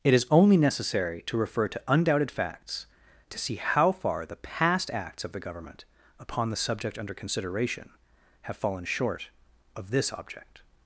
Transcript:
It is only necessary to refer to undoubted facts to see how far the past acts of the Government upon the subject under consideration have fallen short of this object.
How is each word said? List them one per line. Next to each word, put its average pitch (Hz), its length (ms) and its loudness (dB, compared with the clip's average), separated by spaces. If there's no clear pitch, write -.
It 127 120 8
is 120 160 4
only 190 260 10
necessary 101 640 0
to - 140 -4
refer 110 300 0
to - 200 -8
undoubted 147 440 2
facts - 560 -8
to - 80 -12
see - 180 -4
how 156 360 2
far 85 340 -4
the 82 100 -12
past - 540 0
acts 92 340 -6
of 85 80 -8
the 101 80 -8
Government 85 460 -12
upon 117 300 -4
the 110 60 -4
subject 110 420 -4
under 101 160 -10
consideration 101 800 -4
have - 140 -8
fallen 95 280 -4
short 104 440 -4
of 98 160 -10
this 131 200 0
object. - 520 -16